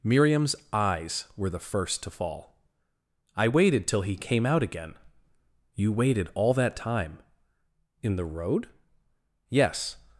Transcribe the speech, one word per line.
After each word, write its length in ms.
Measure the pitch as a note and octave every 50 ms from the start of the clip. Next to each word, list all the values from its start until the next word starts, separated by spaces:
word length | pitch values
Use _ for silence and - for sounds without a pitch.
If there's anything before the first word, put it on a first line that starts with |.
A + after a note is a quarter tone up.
| -
Miriam's 520 | G#2+ B2 C3+ D3 D3+ D3+ D3 D3+ C#3 - - _ _ -
eyes 540 | G#2+ G#2 G2 F2+ D#2+ E2 E2 - - - - -
were 120 | - G2 F#2+
the 100 | E2 E2+
first 420 | - - - G2+ F#2 - - - -
to 60 |
fall. 480 | G2 - - F#2 E2 D2+ C#2+ - - _ _ _ _ _ _ _ _ _ _ _ _ _ _ _ _ _
"I 120 | G2 G#2+
waited 420 | A#2 A#2+ D#3+ F#3+ G3+ D3 A2 F#2
till 140 | - - G#2
he 140 | F2+ G2 G2
came 300 | F#2 - - B2 A2+ A#2
out 160 | B2+ D#3 E3
again." 360 | B2 F2 - E2+ E2 D#2+ - - - - _ _ _ _ _ _ _ _ _ _ _ _ _
"You 180 | - G2+ G#2+
waited 380 | G#2 A2 B2 C3+ B2+ G#2+ F2 - -
all 200 | F#2 G#2 A#2+ B2+
that 220 | C3 B2+ A#2 -
time? 460 | - - A2+ A#2+ A2+ E2+ D2+ D#2 - _ _ _ _ _ _ _ _ _ _ _ _ _ _ _ _
In 140 | - A2 G2
the 100 | F2+ F2
road?" 420 | D#2+ D#2 E2 E2 F#2 C3+ A3 A#3+ - _ _ _ _ _ _ _ _ _ _ _ _ _ _ _ _
"Yes." 480 | A#2+ C3+ C3+ F2 - - - - - - - - -